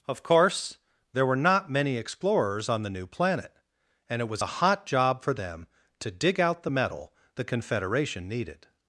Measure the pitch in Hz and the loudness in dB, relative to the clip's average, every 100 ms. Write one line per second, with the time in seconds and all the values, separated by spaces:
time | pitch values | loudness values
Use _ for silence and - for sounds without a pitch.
0 | - - - 165 180 - - - _ _ | -6 -8 4 6 6 2 -10 -14 _ _
1 | _ 127 131 131 160 190 190 135 143 123 | _ 0 2 4 4 2 2 0 0 -2
2 | 110 - 185 208 104 101 110 110 104 95 | -6 -4 0 2 2 -2 -2 -2 -2 -6
3 | 92 - 180 160 - _ _ _ _ _ | -8 -2 0 0 -6 _ _ _ _ _
4 | _ 117 113 107 101 - 180 196 - 131 | _ -4 -4 -4 -4 2 2 2 0 2
5 | 127 127 - 110 92 82 87 _ _ _ | 2 2 -4 -4 -6 -10 -16 _ _ _
6 | 110 92 165 185 170 170 160 135 113 76 | -12 -2 0 2 0 0 -2 0 -2 -4
7 | - _ _ - 123 120 - 110 92 123 | -14 _ _ -10 -4 -4 -2 -2 0 -2
8 | 147 98 90 117 82 69 _ _ | -2 -6 -8 -8 -8 -12 _ _